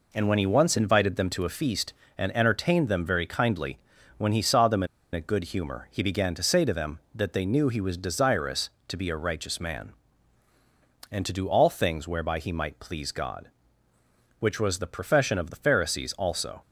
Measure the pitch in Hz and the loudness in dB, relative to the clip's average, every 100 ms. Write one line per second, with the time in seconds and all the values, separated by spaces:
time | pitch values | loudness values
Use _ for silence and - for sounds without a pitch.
0 | _ 107 104 104 95 113 165 - 107 107 | _ -2 2 4 4 4 4 2 4 4
1 | 98 - 95 - 87 - 147 95 - _ | 4 0 -2 -2 -4 -2 -2 -2 -6 _
2 | _ - 98 117 113 110 - 175 131 92 | _ -6 -2 2 2 2 2 2 2 0
3 | 85 90 85 - 120 90 69 65 _ _ | 2 0 0 0 0 0 -4 -8 _ _
4 | - - 107 107 101 123 117 104 90 _ | -20 -4 0 0 2 4 6 4 0 _
5 | _ 85 - 104 87 98 76 62 - - | _ -8 -2 -4 -2 -6 -6 -8 -8 -4
6 | 98 95 92 85 - 180 147 85 76 78 | -2 0 -2 -2 2 2 2 0 -4 -8
7 | _ 113 104 98 95 135 143 113 95 87 | _ -4 -2 0 0 2 0 0 -4 -4
8 | 92 - 131 101 69 65 - _ - 90 | -6 0 0 2 -2 -4 -6 _ -10 -6
9 | 90 80 85 78 - - 85 65 50 _ | -4 -2 -4 -4 -6 -8 -6 -8 -12 _
10 | _ _ _ _ _ _ _ _ _ _ | _ _ _ _ _ _ _ _ _ _
11 | - 104 92 95 95 104 160 - 95 80 | -8 -6 -4 -4 2 4 4 4 0 0
12 | 80 85 80 82 98 82 76 - - 82 | -4 -4 -2 -4 -4 -4 -4 -8 -10 -8
13 | 69 - 65 50 - _ _ _ _ _ | -8 -6 -8 -8 -16 _ _ _ _ _
14 | _ _ _ _ 110 - 104 90 87 - | _ _ _ _ -2 2 0 0 -6 -8
15 | 92 151 131 95 76 76 - 117 82 - | 4 4 4 0 -2 -2 2 4 2 -2
16 | 65 - 92 - 55 - _ | -6 -4 -2 -2 -6 -10 _